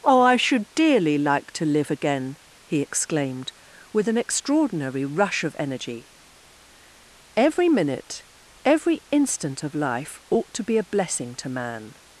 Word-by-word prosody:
"Oh, 265 -3 +7
I 250 0 +8
should 240 -2 +2
dearly 245 - +4
like 145 0 0
to 165 - -4
live 150 -1 +1
again!" 140 -3 -2 0.3
he 155 -4 -1
exclaimed 135 -3 -2 0.4
with 215 +1 +1
an 230 0 +1
extraordinary 205 - 0
rush 175 +7 0
of 160 - -4
energy. 125 -5 -7 1.3
"Every 340 +3 +4
minute, 300 - -1 0.4
every 315 +3 +3
instant 250 - 0
of 150 0 -7
life 145 -2 -4
ought - - 0
to 235 - -4
be 225 +1 +1
a 220 - +1
blessing 180 - -3
to 135 - -8
man... 120 -4 -8
155 Hz, 145 wpm, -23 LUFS, -, 1.3 s, I